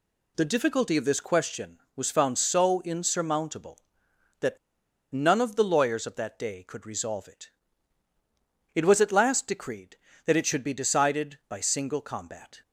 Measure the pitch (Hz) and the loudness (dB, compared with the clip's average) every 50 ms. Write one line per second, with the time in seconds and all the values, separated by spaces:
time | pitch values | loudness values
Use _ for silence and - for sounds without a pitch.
0 | _ _ _ _ _ _ _ - 160 151 220 240 - 320 - 269 233 - 165 151 | _ _ _ _ _ _ _ -4 -2 0 0 0 0 0 0 0 0 2 0 0
1 | 120 135 139 - - - 175 165 151 - - - 101 85 87 _ _ _ _ - | 2 0 -2 -2 -2 0 0 0 0 0 -8 -10 -12 -12 -14 _ _ _ _ -8
2 | 127 - - 156 143 131 123 - - - - 180 180 185 185 185 - 170 170 170 | -8 0 2 2 2 2 0 -2 -2 0 2 2 4 4 2 0 -2 -6 -6 -4
3 | 175 - - 180 165 160 151 151 160 151 - 101 - - - _ _ _ _ _ | -4 -2 -2 -2 -2 0 -2 -2 -2 -6 -10 -14 -16 -16 -20 _ _ _ _ _
4 | _ _ _ _ _ _ _ _ - 131 - _ _ _ _ _ _ _ _ _ | _ _ _ _ _ _ _ _ -2 -2 -2 _ _ _ _ _ _ _ _ _
5 | _ _ - 135 143 165 190 220 247 226 208 226 214 196 175 151 135 120 113 110 | _ _ -4 2 4 4 4 4 2 0 0 0 2 4 4 4 4 2 0 -4
6 | - 117 - - 113 107 _ _ 123 110 98 92 92 - - 113 - 110 110 - | -6 -8 -6 -6 -8 -8 _ _ -8 -8 -8 -10 -16 -16 -16 -14 -12 -10 -8 -6
7 | - 113 107 98 - - - _ - - _ _ _ _ _ _ _ _ _ _ | -6 -4 -6 -6 -8 -14 -20 _ -20 -20 _ _ _ _ _ _ _ _ _ _
8 | _ _ _ _ _ _ _ _ _ _ _ _ _ _ _ 160 156 180 202 196 | _ _ _ _ _ _ _ _ _ _ _ _ _ _ _ 2 6 6 6 6
9 | 214 202 196 196 226 262 262 - - - 196 - - 135 113 98 92 _ - _ | 4 4 4 4 4 4 2 -2 -2 -4 -8 -8 -6 -10 -10 -10 -14 _ -20 _
10 | _ _ - - _ - 156 160 151 - - 143 117 143 135 135 131 - - 147 | _ _ -20 -6 _ 2 2 2 2 0 -4 -2 -4 -4 -6 -4 -4 0 2 4
11 | 139 143 143 151 151 147 139 _ _ _ 113 98 - - - 147 139 131 147 143 | 4 4 2 -2 -6 -6 -10 _ _ _ -10 -6 -4 -2 -2 -2 -4 -4 -6 -6
12 | - - 123 104 87 85 87 85 - _ - - _ _ | -6 -6 -10 -10 -10 -12 -18 -18 -18 _ -20 -20 _ _